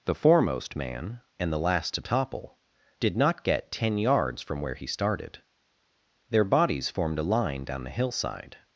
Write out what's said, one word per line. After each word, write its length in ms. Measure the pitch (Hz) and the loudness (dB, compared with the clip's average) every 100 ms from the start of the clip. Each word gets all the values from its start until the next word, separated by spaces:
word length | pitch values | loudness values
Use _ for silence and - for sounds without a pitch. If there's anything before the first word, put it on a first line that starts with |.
The 100 | - | -2
foremost 600 | 85 151 170 95 64 - | 4 6 6 4 0 -4
man, 440 | - 65 62 87 120 _ - | -6 -6 -6 -8 -10 _ -2
and 160 | 87 | 0
the 60 | 78 | 2
last 340 | 85 87 - | 2 0 -2
to 80 | - | -8
topple, 560 | - 123 135 - - _ _ _ _ _ | -2 -2 -2 -6 -10 _ _ _ _ _
did 160 | 110 | 0
not 280 | 95 147 170 | 2 2 2
get 320 | - 71 - | 0 0 -2
ten 260 | - 113 104 | -4 0 2
yards 460 | 113 131 65 64 | 2 2 2 -4
from 180 | - 76 | -6 -4
where 140 | 71 | -4
he 100 | 65 | -6
started. 540 | 73 - 104 101 - - _ _ _ _ _ _ _ _ _ | -8 -2 -2 -2 -6 -14 _ _ _ _ _ _ _ _ _
Their 160 | 113 | 2
bodies 460 | 98 135 165 73 - | 4 2 2 0 -4
formed 260 | - 80 78 | -2 -2 0
a 60 | |
line 420 | 80 113 95 67 | 0 0 0 -4
down 180 | 67 67 | -6 -6
the 60 | 64 | -6
hillside. 680 | 85 127 - 58 50 - - _ | -4 -4 -4 -6 -8 -14 -20 _